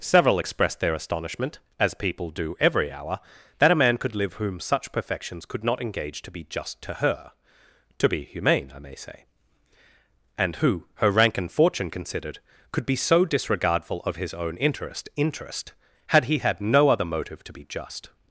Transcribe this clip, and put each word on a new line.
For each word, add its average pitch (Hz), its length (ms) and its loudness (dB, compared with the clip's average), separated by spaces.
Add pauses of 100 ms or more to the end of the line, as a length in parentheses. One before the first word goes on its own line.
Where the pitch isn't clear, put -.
Several 135 360 6
expressed - 420 0
their 82 140 2
astonishment, 82 640 -6 (180)
as 98 160 2
people 87 360 -6
do 80 280 -4
every 123 320 2
hour, 73 300 -6 (380)
'that 160 140 6
a 156 100 4
man 120 160 4
could 107 180 -4
live 101 200 -2
whom 98 220 -2
such - 360 -4
perfections 90 500 -6
could 113 180 -8
not 117 200 -2
engage 85 400 -6
to - 100 -14
be 87 140 -10
just - 380 -10
to 87 120 -8
her;' 87 380 -2 (680)
to 139 100 4
be 78 140 0
humane 85 500 -2
I 69 60 -16
may 71 160 -14
say. - 300 -16 (1120)
And 90 160 0
who, 110 320 0 (120)
her 107 120 4
rank 110 260 4
and 87 140 -4
fortune 151 400 2
considered, 82 520 -8 (300)
could 131 140 -4
be 135 100 0
so 170 300 4
disregardful 92 760 0
of 87 140 -2
his 87 180 -6
own 85 240 -4
interest 123 580 -4
interest, - 560 -4 (360)
had 147 160 4
he 139 140 0
had 104 220 0
no 135 300 6
other 98 160 2
motive 80 380 -4
to - 80 -14
be 76 120 -14
just! - 460 -10 (200)